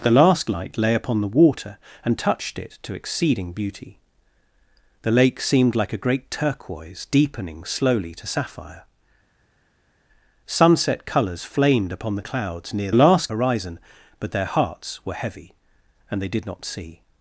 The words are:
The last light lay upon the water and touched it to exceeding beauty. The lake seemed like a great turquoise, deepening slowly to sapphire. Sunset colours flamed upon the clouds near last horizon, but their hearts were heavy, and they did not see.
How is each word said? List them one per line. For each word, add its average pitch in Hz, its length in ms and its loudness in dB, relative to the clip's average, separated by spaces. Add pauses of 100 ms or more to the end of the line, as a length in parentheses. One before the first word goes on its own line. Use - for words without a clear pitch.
The 120 100 4
last 160 380 6
light 90 300 -4
lay 110 160 2
upon 113 260 -2
the 104 60 -2
water 120 500 4 (260)
and 117 140 0
touched - 400 -4
it - 240 -12
to - 140 -10
exceeding 107 580 -2
beauty. 101 460 -8 (1040)
The 110 80 0
lake 127 280 4
seemed 127 360 2
like 107 180 0
a 104 100 -8
great 127 280 -2
turquoise, 82 800 -6
deepening 117 520 0
slowly 107 520 -2
to - 100 -18
sapphire. - 600 -10 (1600)
Sunset - 580 4
colours 95 400 -2
flamed 127 480 2
upon 104 220 -6
the 101 80 -8
clouds 90 500 -8
near 101 220 -4
last 151 380 6
horizon, 110 500 -2 (420)
but 104 120 -6
their 95 140 -2
hearts - 580 -4
were 90 100 -6
heavy, - 400 -10 (560)
and 101 120 -4
they 95 80 -4
did 107 160 -2
not 90 180 -10
see. 82 380 -12 (200)